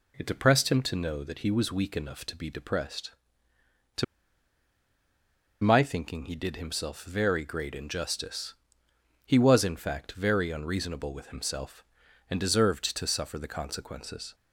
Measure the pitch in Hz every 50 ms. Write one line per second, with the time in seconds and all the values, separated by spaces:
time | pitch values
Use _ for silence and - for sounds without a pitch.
0 | _ _ _ - - - - - - 127 139 135 - - 139 131 127 - - 90
1 | 87 80 76 73 73 76 78 - - 104 104 120 113 - 90 95 98 95 - 85
2 | 76 69 73 - - - - 82 82 78 - - - - 98 90 71 - - -
3 | - - _ _ _ _ _ _ _ _ _ _ _ _ _ _ _ _ _ -
4 | - _ _ _ _ _ _ _ _ _ _ _ _ _ _ _ _ _ _ _
5 | _ _ _ _ _ _ _ _ _ _ _ _ 104 104 113 127 139 - - 87
6 | 80 - - 80 73 - 85 78 90 90 82 - 85 80 78 - 85 76 71 -
7 | - 87 87 104 107 104 90 80 78 - - 82 73 71 69 67 73 76 - 90
8 | 78 - - - - - - - - - - _ _ _ _ _ _ _ _ _
9 | _ _ _ _ _ - 139 127 123 135 131 110 101 92 80 - - 85 71 69
10 | - - - 98 95 104 107 98 90 82 80 76 76 80 92 95 82 87 82 71
11 | 71 71 67 67 - - - 71 - - - 67 65 - - - _ _ _ _
12 | _ _ - _ _ _ 104 90 95 92 90 110 113 101 85 - - - - -
13 | 87 - - - 78 - - 76 73 - - 80 73 - - - - - 76 73
14 | - - - - - - - _ _ _